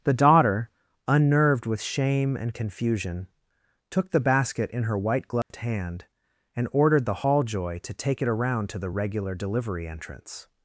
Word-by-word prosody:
The 140 - +3
daughter, 125 -6 +6 0.4
unnerved 145 -3 +4
with 110 -1 -2
shame 135 +1 0
and 115 -1 -6
confusion, 100 -5 -4 0.6
took 190 0 -1
the 160 - +3
basket 130 -4 +1
in 120 +2 -3
her 110 -2 -2
white 110 +6 -1
gloved 120 -1 -4
hand 95 -7 -6 0.5
and 120 -1 -2
ordered 150 -1 +4
the 100 +6 -3
hall 140 +1 +4
joy 90 -6 -5
to - - -11
take 135 -1 -3
it 130 - 0
around 115 -2 -1
to - - -8
the 95 -2 -6
regular 100 0 -4
delivery 100 -3 -4
entrance. 80 0 -13
115 Hz, 165 wpm, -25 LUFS, 100-135 Hz, 0.6 s, daughter